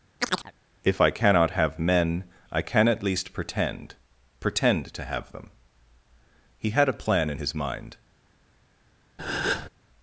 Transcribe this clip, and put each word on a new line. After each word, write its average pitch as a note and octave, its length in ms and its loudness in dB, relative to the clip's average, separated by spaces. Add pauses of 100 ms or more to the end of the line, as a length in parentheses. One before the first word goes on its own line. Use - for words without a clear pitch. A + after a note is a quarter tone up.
(840)
If F#2+ 160 2
I D#2+ 120 6
cannot F#2 400 4
have D#2 260 0
men E2+ 460 2 (260)
I E2 100 -2
can A2 280 2
at G#2+ 160 -2
least F#2+ 280 -2
pretend D2 640 -6 (460)
pretend G2+ 560 0
to C#2 100 -8
have C2 260 -8
them." - 200 -16 (1040)
He G#2+ 140 -2
had C#3 180 2
a A#2+ 100 -4
plan E2+ 300 2
in C#2+ 80 -4
his C#2 180 -6
mind. A1+ 440 -6 (2000)